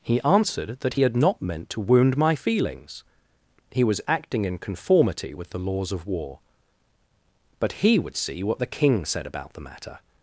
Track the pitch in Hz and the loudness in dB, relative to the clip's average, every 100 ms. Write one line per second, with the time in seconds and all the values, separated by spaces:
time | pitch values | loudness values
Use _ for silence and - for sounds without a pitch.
0 | - 120 139 202 214 - 92 123 131 - | 2 2 4 4 2 -4 -8 -4 -2 2
1 | 127 120 156 220 90 80 - - 101 123 | 2 4 2 2 -6 -6 -6 -6 4 6
2 | 131 131 156 156 - 226 101 67 73 - | 6 4 2 2 0 0 -2 -6 -16 -20
3 | _ _ _ _ _ _ _ 127 120 101 | _ _ _ _ _ _ _ 0 2 2
4 | - 156 - 117 98 90 - 90 - 185 | 0 -2 -2 -2 -2 -4 -8 -10 2 4
5 | 117 - 71 76 87 90 92 95 92 95 | 4 0 -10 -10 -10 -6 -4 -4 -4 -6
6 | 90 90 71 67 _ _ _ _ _ _ | -4 -6 -6 -12 _ _ _ _ _ _
7 | _ _ _ _ _ _ 107 - 214 220 | _ _ _ _ _ _ -4 2 2 4
8 | 78 - - 73 101 110 123 - 147 113 | 0 -8 -8 -6 -4 -4 -6 2 2 2
9 | 78 87 - 76 67 - 67 69 - - | 0 -6 -6 -10 -10 -14 -14 -14 -16 -18
10 | _ _ | _ _